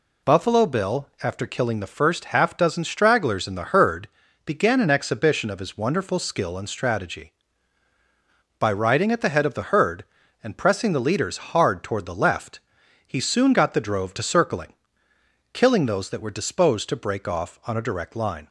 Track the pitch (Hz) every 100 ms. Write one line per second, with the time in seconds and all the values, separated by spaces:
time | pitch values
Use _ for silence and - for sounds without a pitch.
0 | _ _ - 165 240 233 208 123 95 131
1 | 139 _ 123 - 117 - 120 110 98 -
2 | 147 175 - 127 165 - 170 175 165 -
3 | 214 240 147 95 - 92 82 196 127 82
4 | - _ _ _ - 143 208 262 185 143
5 | - 120 156 143 110 95 95 - 110 170
6 | 185 185 - - 90 92 104 - 127 107
7 | 90 - - _ _ _ _ _ _ _
8 | _ _ _ _ _ _ 110 101 113 139
9 | 208 233 - 147 143 - 101 202 98 87
10 | - _ _ _ 113 - 180 202 226 151
11 | 120 202 95 - - 165 147 90 - 110
12 | 92 87 175 82 - - _ _ _ _
13 | _ 135 - 233 269 214 151 151 107 98
14 | 95 - - 175 151 98 76 _ _ _
15 | _ _ _ _ _ - 254 233 131 98
16 | 95 120 107 98 - - 170 107 - 131
17 | 107 98 - 87 82 - - 110 113 92
18 | 82 113 107 80 78